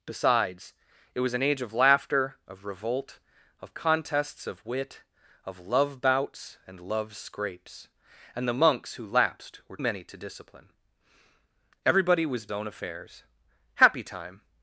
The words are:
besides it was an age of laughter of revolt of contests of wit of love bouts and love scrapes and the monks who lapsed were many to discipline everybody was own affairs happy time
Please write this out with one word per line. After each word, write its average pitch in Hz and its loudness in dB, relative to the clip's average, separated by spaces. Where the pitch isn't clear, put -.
besides 113 0
it - -2
was 127 0
an 123 0
age 139 0
of 110 -6
laughter 135 4
of 98 -14
revolt 107 -4
of - -16
contests 156 0
of 98 -8
wit 131 -6
of 92 -10
love 127 0
bouts - 0
and 92 -14
love 107 -4
scrapes - -8
and 127 -2
the 120 0
monks 135 2
who 113 -10
lapsed 107 0
were 95 -14
many 104 -2
to - -16
discipline 95 -14
everybody 175 4
was 117 -4
own 107 -2
affairs 90 -10
happy 220 4
time 92 -12